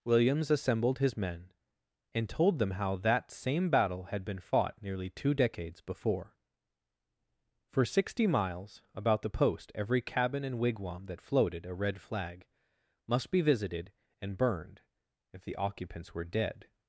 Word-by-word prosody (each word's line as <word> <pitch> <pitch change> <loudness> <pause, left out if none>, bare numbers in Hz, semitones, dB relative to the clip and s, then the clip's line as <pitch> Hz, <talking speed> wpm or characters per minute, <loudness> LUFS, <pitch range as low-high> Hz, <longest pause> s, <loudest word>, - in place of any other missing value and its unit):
Williams 125 +7 +4
assembled 130 -4 +3
his 135 -3 +2
men, 90 -3 -5 0.6
and 115 -1 -1
told 170 - +3
them 110 -6 +1
how 95 0 -1
that 110 +6 +2
same 165 +8 -1
battle 90 - +3
had 100 -1 -5
been 100 -2 -5
fought 90 +5 +1
nearly 95 -2 -6
two 140 +9 0
decades 90 - 0
before. - - -4 1.3
For 130 - +3
sixty 200 - +2
miles 95 - 0
about 110 +2 +2
the 110 - -2
post - - +1
every 120 +5 +1
cabin 125 +3 0
and 125 -3 -4
wigwam 100 -6 -2
that 90 -3 -9
floated 85 0 +1
a 90 - -7
red 100 +1 -2
flag 90 -4 -7 0.6
must 120 +1 0
be 185 -1 +4
visited 100 - +1 0.3
and 100 -1 -6
burned 110 -11 0 0.5
if - - -16
the - - -7
occupants 90 -3 -6
were 85 - -4
dead. 105 +5 -3
105 Hz, 155 wpm, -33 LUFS, 95-125 Hz, 1.3 s, Williams